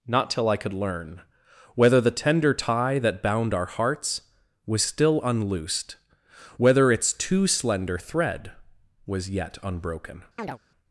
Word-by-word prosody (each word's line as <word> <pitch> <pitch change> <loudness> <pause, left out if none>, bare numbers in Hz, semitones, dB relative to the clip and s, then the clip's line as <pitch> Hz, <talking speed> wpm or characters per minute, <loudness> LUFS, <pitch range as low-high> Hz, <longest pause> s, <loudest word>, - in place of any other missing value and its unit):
Not 125 +3 +1
till 115 -3 0
I 105 - +2
could 105 - -7
learn, 90 -3 -7 0.5
whether 120 +1 +7
the 120 0 +3
tender 150 +4 +2
tie 125 +3 -1
that 110 -7 -1
bound 110 +1 -1
our 90 -2 -1
hearts - - -2 0.4
was 110 -1 +1
still 155 +7 +2
unloosed 100 -9 -3 0.6
whether 130 +2 +6
its 115 -1 +3
too 190 +1 0
slender 100 - 0
thread - - -4 0.5
was 95 -1 -6
yet 95 -4 -6
unbroken!" 85 -4 -9
110 Hz, 130 wpm, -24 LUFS, 95-125 Hz, 0.6 s, whether